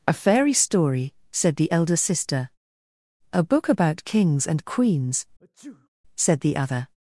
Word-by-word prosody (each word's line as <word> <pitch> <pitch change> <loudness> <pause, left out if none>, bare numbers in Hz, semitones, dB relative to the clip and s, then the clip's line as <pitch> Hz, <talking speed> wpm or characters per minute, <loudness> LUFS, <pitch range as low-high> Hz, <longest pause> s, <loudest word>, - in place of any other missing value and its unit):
"A 165 - +4
fairy 255 - +3
story," 140 - +2 0.2
said 165 -6 +1
the 155 +1 0
elder 170 +1 +2
sister. 150 -7 -1 0.8
"A 175 - +2
book 280 - 0
about 175 - +1
kings 165 -11 +1
and 155 -2 -3
queens," 145 - -1 0.9
said 175 -7 +2
the 150 +1 -1
other. 130 -2 -4
165 Hz, 135 wpm, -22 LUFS, 140-195 Hz, 0.9 s, A